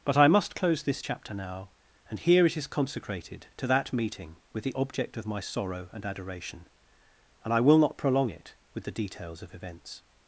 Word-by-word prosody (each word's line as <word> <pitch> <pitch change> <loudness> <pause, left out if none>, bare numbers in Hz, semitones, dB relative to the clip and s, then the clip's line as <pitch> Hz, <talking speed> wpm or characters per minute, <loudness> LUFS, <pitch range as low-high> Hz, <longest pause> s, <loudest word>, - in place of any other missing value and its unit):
But 140 0 0
I 145 0 +10
must 205 +7 +4
close 165 -5 +1
this 140 -3 -2
chapter - - -7
now 95 -1 -9 0.4
and - - -8
here 175 0 +7
it 165 - -2
is 150 -2 -4
consecrated 130 - -5
to - - -4
that 130 +2 +2
meeting 110 -9 -4 0.2
with 110 - -6
the 135 - -3
object 135 -2 -3
of 110 -1 -7
my 105 -1 -4
sorrow 90 -1 -6
and 105 -2 -9
adoration, 95 -2 -9 0.8
and 115 - -2
I 115 - +5
will 150 +5 +8
not 150 -3 +4
prolong 135 -3 +2
it - - -17 0.2
with - - -9
the - - -5
details 85 -6 -8
of - - -15
events. 85 -1 -13
115 Hz, 200 wpm, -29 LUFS, 95-140 Hz, 0.8 s, I